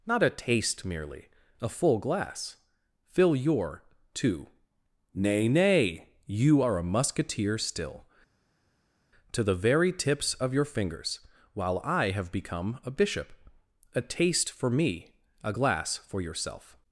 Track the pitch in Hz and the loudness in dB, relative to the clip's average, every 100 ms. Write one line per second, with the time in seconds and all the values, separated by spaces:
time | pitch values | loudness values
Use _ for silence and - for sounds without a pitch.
0 | - 233 147 - - 120 - - 95 82 | 0 2 2 2 0 2 2 -4 -6 -6
1 | 73 69 - _ _ _ 117 - 175 110 | -6 -12 -18 _ _ _ -8 2 2 4
2 | 113 190 - - - - _ _ _ _ | 0 -2 -4 -8 -12 -14 _ _ _ _
3 | _ - 180 139 139 139 82 85 _ _ | _ 2 4 4 2 0 -2 -6 _ _
4 | _ - 120 82 73 _ _ _ _ _ | _ -2 0 0 -8 _ _ _ _ _
5 | _ - 101 104 110 147 196 185 101 80 | _ -2 2 2 4 4 4 4 2 -2
6 | - _ - 104 139 147 127 92 87 101 | -16 _ -6 2 6 6 4 0 0 0
7 | 135 - 156 - 101 110 - - 76 - | 0 -2 -4 -2 -2 -2 -4 -6 -8 -10
8 | - _ _ _ _ _ _ _ _ _ | -20 _ _ _ _ _ _ _ _ _
9 | _ _ _ - 104 90 107 147 180 180 | _ _ _ -2 0 2 2 4 2 0
10 | 139 143 - - 127 135 143 - 92 80 | -2 -2 -4 -4 -2 0 -2 -2 -4 -4
11 | - - - _ _ - 90 92 139 175 | -10 -10 -14 _ _ -4 -2 -2 -2 0
12 | 107 98 90 98 - 87 98 123 - 139 | 0 -2 -4 -6 -6 -6 -6 -6 -10 0
13 | 202 - - - - _ _ _ _ 127 | 0 0 -8 -16 -20 _ _ _ _ -6
14 | 120 - 175 160 - - 127 123 160 82 | -6 0 0 2 -4 -2 0 2 0 -2
15 | - _ _ _ 110 101 135 82 78 - | -12 _ _ _ -6 0 0 0 -4 -8
16 | - 98 82 78 - - - - _ | -6 -6 -6 -6 -10 -10 -20 -20 _